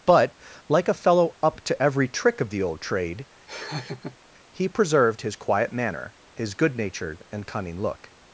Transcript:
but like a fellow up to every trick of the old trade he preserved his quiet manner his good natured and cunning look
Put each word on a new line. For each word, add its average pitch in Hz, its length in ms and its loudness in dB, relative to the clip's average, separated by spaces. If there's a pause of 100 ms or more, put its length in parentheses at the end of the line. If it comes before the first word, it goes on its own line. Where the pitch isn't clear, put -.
but 139 280 6 (320)
like 165 200 2
a 208 80 2
fellow 175 480 4
up 156 220 0
to - 140 -2
every 135 280 2
trick - 340 0
of 117 80 -2
the 98 140 -2
old 82 180 -4
trade 92 460 -4 (1200)
he 185 160 -4
preserved 147 540 2
his 107 140 -6
quiet 107 360 0
manner 107 440 -6 (180)
his 110 220 -6
good 156 200 0
natured 92 460 -8 (100)
and 104 140 -8
cunning 90 340 -8
look - 360 -8 (180)